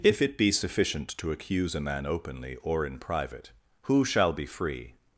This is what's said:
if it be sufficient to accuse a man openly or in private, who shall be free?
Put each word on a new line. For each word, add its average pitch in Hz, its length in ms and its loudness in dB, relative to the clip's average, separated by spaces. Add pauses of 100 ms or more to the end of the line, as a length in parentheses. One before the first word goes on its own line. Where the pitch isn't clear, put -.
if 104 160 4
it 139 160 2
be 104 160 6
sufficient - 640 -2
to 80 160 -4
accuse 90 440 -2
a 76 60 -2
man 71 260 -4
openly 65 560 -6
or 80 240 0
in 65 100 -8
private, 69 540 -6 (300)
who 135 240 4
shall 95 260 4
be 73 140 -4
free? 67 500 -6 (240)